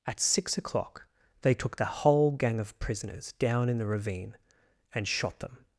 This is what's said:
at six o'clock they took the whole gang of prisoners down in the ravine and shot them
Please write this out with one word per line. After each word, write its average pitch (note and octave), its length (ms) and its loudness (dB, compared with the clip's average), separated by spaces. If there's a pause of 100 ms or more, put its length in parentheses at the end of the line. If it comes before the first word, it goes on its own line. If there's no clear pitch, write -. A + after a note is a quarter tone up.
at - 120 -8
six - 380 0
o'clock - 480 -4 (380)
they C3 100 6
took - 240 -2
the C3 80 0
whole D3 480 4
gang A#2+ 260 0
of G#2 220 -6
prisoners - 540 -6
down B2 340 2
in A#2+ 100 0
the A2 80 -2
ravine G#2 500 -4 (580)
and G#2 120 -2
shot - 340 -4
them - 260 -14 (120)